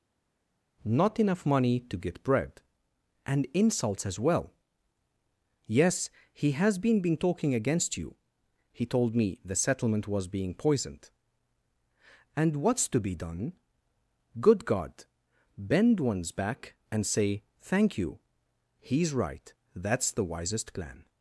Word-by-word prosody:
Not 200 - +2
enough 185 -5 +2
money 125 -4 +3
to 120 -5 -9
get 90 0 -9
bread, 135 -2 0 0.6
and 140 0 0
insults 190 - +2
as 95 -3 -5
well! - - +1 1.1
Yes, 165 +11 +3 0.2
he 145 -1 0
has 200 +5 +2
been 225 +1 +3
been 170 -3 +1
talking 170 -5 0
against 140 +9 +1
you; - - -9 0.6
he 120 - -4
told 120 -1 +1
me 110 -7 0
the 95 +1 -5
settlement 115 -3 +1
was 100 -3 -3
being 95 -2 -5
poisoned. 130 - -1 1.2
And 155 +1 +2
what's 240 - +3
to - - +1
be 100 -2 -4
done? 85 0 -8 0.8
Good 215 - +6
God! - - -3 0.5
bend 205 - +4
one's 100 - -1
back - - -6 0.2
and 105 -3 -1
say 100 -1 +1 0.2
thank 195 - +2
you. 90 -6 -4 0.6
He's 150 +3 0
right, 95 - -4 0.2
that's - - +1
the - - -1
wisest 85 +7 -5
plan." 70 -10 -11
125 Hz, 130 wpm, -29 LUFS, -, 1.2 s, Good